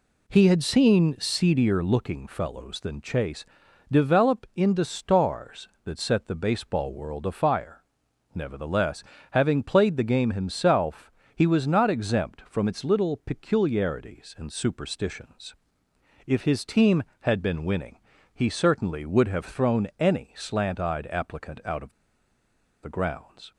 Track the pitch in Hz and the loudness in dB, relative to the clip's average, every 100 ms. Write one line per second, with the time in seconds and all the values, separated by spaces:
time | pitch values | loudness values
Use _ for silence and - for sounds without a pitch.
0 | _ _ _ 202 190 180 - 254 254 196 | _ _ _ 6 6 4 2 4 6 6
1 | 160 - - - 180 139 117 95 87 120 | 4 0 -6 0 2 4 2 2 2 0
2 | - 73 67 - 78 62 67 - - 73 | -2 -10 -10 -6 -6 -6 -14 -10 -10 -10
3 | - 127 98 76 - _ _ _ _ 139 | -4 -2 -2 -8 -18 _ _ _ _ 0
4 | 139 175 247 247 - - 190 185 160 - | 4 4 4 0 -6 -2 0 0 -2 -6
5 | - 190 123 71 120 - - _ - 80 | 2 2 2 -4 -14 -20 -20 _ -12 -8
6 | - 113 - 85 98 117 - 87 69 67 | -2 -2 -2 -4 -2 -2 -4 -4 -4 -8
7 | 76 73 90 - 156 113 - - _ _ | -8 -6 -6 -2 0 0 -4 -20 _ _
8 | _ _ _ 87 71 67 76 98 87 69 | _ _ _ -10 -10 -10 -2 0 0 -4
9 | - - - 127 143 143 - 190 214 147 | -16 -20 -4 0 2 0 2 2 4 0
10 | 113 127 123 101 92 - 175 131 80 - | 0 0 0 -2 -4 0 2 2 0 -6
11 | - _ _ - 165 160 135 180 233 143 | -20 _ _ 0 2 2 2 2 2 0
12 | 101 113 73 - - 113 104 98 139 202 | 0 0 -2 -10 -8 -2 -2 -2 -2 0
13 | 180 147 - 156 - 220 180 107 95 65 | 0 -4 -8 -10 -2 0 2 0 0 -4
14 | 62 - - - 78 - 123 - 76 - | -12 -20 -20 -14 -12 -4 -4 -4 -12 -6
15 | 92 - - _ - - _ _ _ _ | -6 -6 -20 _ -20 -20 _ _ _ _
16 | _ _ - 127 - 139 - 220 220 175 | _ _ -4 -2 0 -2 0 4 4 4
17 | - _ - 104 95 82 82 98 64 - | -2 _ -2 0 0 -2 -2 -2 -4 -18
18 | _ _ _ _ 120 - 175 151 98 76 | _ _ _ _ -4 2 0 0 -4 -6
19 | 76 104 110 90 - - 127 117 101 - | 0 2 2 -2 -6 -2 0 2 -2 0
20 | 175 170 - - - 107 101 90 87 78 | 0 0 -6 -16 -6 -4 -2 -2 -4 -4
21 | 71 87 82 - - 87 - 78 - _ | -4 -6 -6 -10 -12 -12 -8 -8 -10 _
22 | _ _ _ _ _ _ _ _ - - | _ _ _ _ _ _ _ _ -10 -4
23 | 90 69 - _ - | -4 -4 -14 _ -20